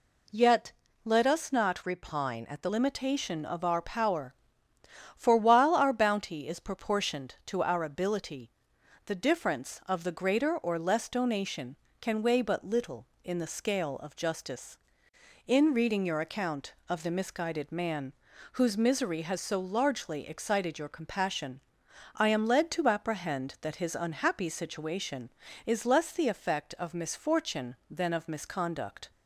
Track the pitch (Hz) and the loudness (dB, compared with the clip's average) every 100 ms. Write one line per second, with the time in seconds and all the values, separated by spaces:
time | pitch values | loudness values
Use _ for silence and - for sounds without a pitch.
0 | _ _ _ 208 240 233 - _ _ _ | _ _ _ 4 6 6 2 _ _ _
1 | 226 226 247 320 - 262 202 180 180 180 | 2 4 6 2 2 2 2 0 -6 -8
2 | - 151 135 117 113 147 185 214 269 - | -4 -2 -2 -4 -8 -6 -2 0 0 -2
3 | 269 269 - 165 151 170 175 170 - 233 | -4 -4 -4 -6 -6 -4 0 -2 -4 -2
4 | 220 170 127 _ _ _ _ _ - - | 0 0 -4 _ _ _ _ _ -20 -20
5 | - - - 233 214 240 294 349 277 233 | -20 -2 4 6 8 8 8 6 4 4
6 | 214 208 - 156 135 170 - 190 - 202 | 2 2 -2 -8 -6 -8 -6 -8 0 0
7 | - 147 127 - - 185 165 175 156 143 | 0 -6 -10 -16 -6 0 2 0 -2 -2
8 | 190 208 - 139 113 _ _ _ _ - | -2 -2 -4 -12 -14 _ _ _ _ -20
9 | - 190 254 330 208 135 - - - 185 | -8 -2 2 2 0 -2 -6 -14 -4 -2
10 | 175 160 185 214 302 339 175 170 170 226 | -2 -2 0 2 0 -2 -2 -2 0 0
11 | - 247 247 208 190 - 123 139 _ _ | 0 -2 0 0 -4 -6 -10 -14 _ _
12 | - 220 226 247 226 185 190 233 - 123 | -4 0 2 2 2 -2 0 -2 -2 -12
13 | - _ - 175 160 - - 196 156 135 | -14 _ -6 -4 -4 -4 -2 0 -2 -4
14 | 139 - 165 156 - 127 - - _ _ | -10 -4 -4 -4 -10 -12 -12 -20 _ _
15 | _ _ - - - 262 311 240 240 208 | _ _ -20 -20 2 4 6 4 2 2
16 | 185 156 165 - 180 143 - - - 175 | 0 -2 -4 -4 -4 -4 -10 -20 -6 -4
17 | 175 175 185 - 165 156 147 165 175 151 | -2 -2 -4 -6 -4 -4 -6 -4 -2 -4
18 | 135 - _ - - - 247 202 233 262 | -6 -12 _ -20 -12 2 2 4 2 2
19 | 233 160 160 190 - 196 185 214 285 240 | 0 -2 -4 -6 -2 -4 -2 2 2 0
20 | - 151 - - - 202 180 151 147 - | -6 -8 -8 -10 0 0 0 -6 -10 -10
21 | 160 196 190 - 139 131 _ _ _ - | -8 -2 -2 -2 -8 -10 _ _ _ -20
22 | - - 214 214 220 254 330 - 277 208 | -20 2 4 4 4 4 4 2 2 2
23 | - 208 170 139 135 - 156 - 165 - | -2 -4 -2 -4 -4 -6 -8 -4 -4 -2
24 | 170 151 311 359 175 - 165 - 156 185 | -4 2 0 2 -4 -4 -8 -6 -6 -4
25 | - 135 120 _ - - - 226 240 269 | -6 -8 -10 _ -20 -10 -2 0 4 4
26 | 330 - 277 190 - 151 _ - 175 170 | 4 0 0 0 -2 -2 _ -8 -6 -6
27 | 165 - - 320 - 151 123 123 _ 156 | -6 -4 0 0 0 -6 -6 -12 _ -4
28 | 175 170 160 151 - - 170 151 101 - | -2 -2 -4 -8 -6 -4 -4 -4 -8 -10
29 | - _ | -20 _